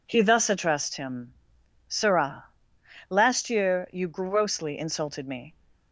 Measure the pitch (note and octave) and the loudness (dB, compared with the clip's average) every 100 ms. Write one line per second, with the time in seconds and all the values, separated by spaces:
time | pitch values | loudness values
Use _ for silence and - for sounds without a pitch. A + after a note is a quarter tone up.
0 | - A#3 G#3 A3+ - F#3+ E3+ D3 - - | 2 2 6 4 4 0 0 0 -2 -8
1 | C3+ B2+ B2 - _ _ _ _ _ - | -8 -8 -10 -20 _ _ _ _ _ -2
2 | G#3+ F3 C#3 - - _ _ _ _ - | 2 2 2 -4 -20 _ _ _ _ -20
3 | - F#3+ A#3 B3 - A3+ F#3+ F3+ F3+ F3+ | -2 4 4 2 -2 0 2 0 -4 -6
4 | F3+ D#3 F#3 G#3 G#3 - D#3 D3 E3 - | -6 -4 0 0 0 -2 -6 -6 -6 -4
5 | D3+ - C3+ B2+ B2+ _ _ _ _ | -6 -6 -10 -10 -12 _ _ _ _